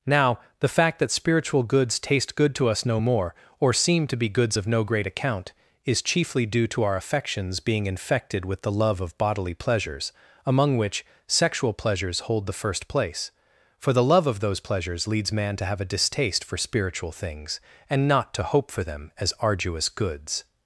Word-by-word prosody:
Now, 135 -5 +4 0.2
the 140 - +4
fact 165 +2 +3
that - - +1
spiritual 160 -4 +2
goods 120 0 +2
taste 140 -4 +1
good 150 -3 +3
to 130 -5 +3
us 110 - 0
no 115 -3 +1
more, 110 -6 +1 0.3
or - - +4
seem 170 -4 +4
to 130 - -2
be 120 -1 0
goods 110 0 +2
of 110 -1 -1
no 115 -1 +2
great 105 -2 0
account, 105 -1 -3 0.3
is - - +2
chiefly 145 -8 +1
due 115 +1 +2
to 115 - -1
our 100 -2 +1
affections 95 -5 -3
being 110 -4 0
infected 95 0 -2
with 95 0 -6
the 105 - -1
love 105 -2 +1
of 90 -1 -8
bodily 100 -5 -1
pleasures, 75 -3 -2 0.3
among 135 0 +4
which, 100 -6 -1 0.2
sexual - - +3
pleasures 95 -5 -1
hold 110 -4 -2
the - - -4
first - - -4
place: - - -2 0.5
for 135 - +2
the 125 -1 +5
love 170 +1 +6
of 110 -7 -1
those 100 -3 -2
pleasures 90 -4 -3
leads 105 -2 -1
man 100 -2 -1
to 95 - -4
have 100 +1 -3
a 95 - -6
distaste - - +2
for - - -7
spiritual 90 -3 -2
things, 75 -4 -7 0.3
and 140 0 +2
not 135 -4 +3
to - - -1
hope 145 -2 +1
for 95 - -3
them 75 -2 -11
as 95 -4 +1
arduous 90 -7 0
goods. 75 +1 -4
110 Hz, 195 wpm, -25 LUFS, 95-130 Hz, 0.5 s, love